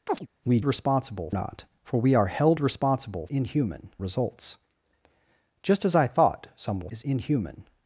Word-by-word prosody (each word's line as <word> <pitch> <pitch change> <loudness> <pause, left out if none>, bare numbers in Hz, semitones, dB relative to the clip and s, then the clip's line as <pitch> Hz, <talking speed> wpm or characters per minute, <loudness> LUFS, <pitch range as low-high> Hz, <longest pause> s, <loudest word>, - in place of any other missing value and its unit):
We 120 -1 +4
responsible 130 - 0
not, - - -6 0.2
for 125 - -1
we 130 +3 +5
are 105 -5 +5
held 155 - +3
responsible 135 - 0
inhuman 135 -2 -2
results! 95 -1 -4 1.1
"Just 195 +1 +3
as 185 -3 +3
I 155 -5 +6
thought," 125 - +3
some 100 -2 -3
will 90 0 -11
is 115 0 -6
inhuman." 135 - -2
130 Hz, 140 wpm, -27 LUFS, 105-140 Hz, 1.1 s, I